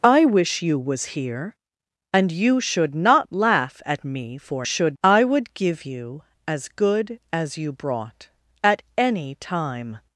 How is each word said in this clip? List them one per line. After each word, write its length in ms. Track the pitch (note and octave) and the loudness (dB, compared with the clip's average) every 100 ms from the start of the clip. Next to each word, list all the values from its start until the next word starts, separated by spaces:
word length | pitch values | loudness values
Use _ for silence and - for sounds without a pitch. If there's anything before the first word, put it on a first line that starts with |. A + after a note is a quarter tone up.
I 220 | A#3+ C#4+ | 6 6
wish 380 | D#4 G3+ E3+ - | 6 4 0 -2
you 160 | E3+ D3 | -2 -2
was 340 | B2+ C3 - | -2 -6 -6
here, 420 | D3+ B2+ A#2+ F3+ _ _ _ _ _ _ | -8 -8 -8 -10 _ _ _ _ _ _
and 180 | F#3+ F#3+ | 0 2
you 300 | E3 A3+ C4 | 0 2 2
should 340 | - - D#3 D3 | 0 -2 -2 2
not 380 | G3 D4 - | 4 4 2
laugh 480 | F3+ A3 F3+ B2+ - - | -2 2 2 0 -8 -8
at 160 | D3 | -6
me 360 | C#3 C3+ A#2 B2+ | -6 -10 -10 -14
for 280 | - C3+ | -10 -8
should. 340 | B2 - E3 C#3 | -6 0 -2 2
I 220 | F#3+ G#3 | 4 6
would 280 | B3 C#4+ A#3+ | 4 0 -2
give 320 | - F#3 D#3+ | -4 -4 -4
you 380 | C3+ B2+ A#2+ C#3+ _ _ - | -10 -10 -10 -14 _ _ -6
as 220 | D3+ - | -6 -8
good 500 | - G3+ G#3 G#3+ A#3 _ | 0 0 2 -4 -10 _
as 280 | E3 D#3 D#3+ | -4 -4 -6
you 120 | D3+ | -8
brought, 580 | C3+ C#3+ A#2+ A2 _ - _ _ _ | -6 -4 -4 -6 _ -20 _ _ _
at 180 | G#3 G#3 _ - | 2 2 _ -2
any 380 | B3+ G#3 C#3 | 0 0 -6
time. 640 | C#3 - F3 D3+ B2 A#2 A2 _ | -12 -6 -4 -4 -6 -10 -12 _